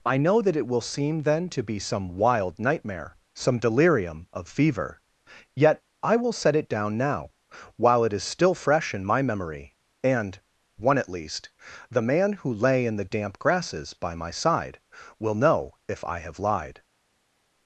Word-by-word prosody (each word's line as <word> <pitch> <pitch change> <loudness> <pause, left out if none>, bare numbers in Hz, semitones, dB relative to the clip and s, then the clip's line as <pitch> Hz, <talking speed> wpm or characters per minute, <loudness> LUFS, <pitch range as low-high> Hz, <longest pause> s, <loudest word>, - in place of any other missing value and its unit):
I 130 - +2
know 185 +11 +5
that 190 -6 +2
it - - 0
will 120 -1 -1
seem 145 +6 -2
then 155 +4 +1
to 160 -5 -3
be 110 -3 -6
some 95 -1 -5
wild 100 -6 +2
nightmare, - - -3 0.2
some 125 -3 0
delirium 115 - +3
of 90 -1 -10
fever. 145 - 0 0.6
Yet 155 +3 +5 0.2
I 215 - +4
will 240 0 +1
set 155 -6 +2
it 155 - +1
down 105 0 -2
now, 135 0 -1 0.5
while 120 -1 +5
it 110 -2 0
is 100 -2 -3
still 175 - +3
fresh 150 -5 +1
in 95 -2 -7
my 110 +6 +3
memory, 80 - -5 0.3
and 110 -7 0 0.3
one - - +3
at - - -1
least, 85 -4 -8 0.4
the 125 - +2
man 170 - +2
who 170 -9 -5
lay 125 +2 +2
in 110 - -2
the 100 -1 -4
damp 100 0 -5
grasses 170 - -1
by 85 -1 -7
my 85 0 -8
side, - - 0 0.4
will 110 0 -2
know 105 - +3
if - - -7
I - - -5
have - - -12
lied. - - -2
120 Hz, 175 wpm, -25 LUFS, 100-150 Hz, 0.6 s, know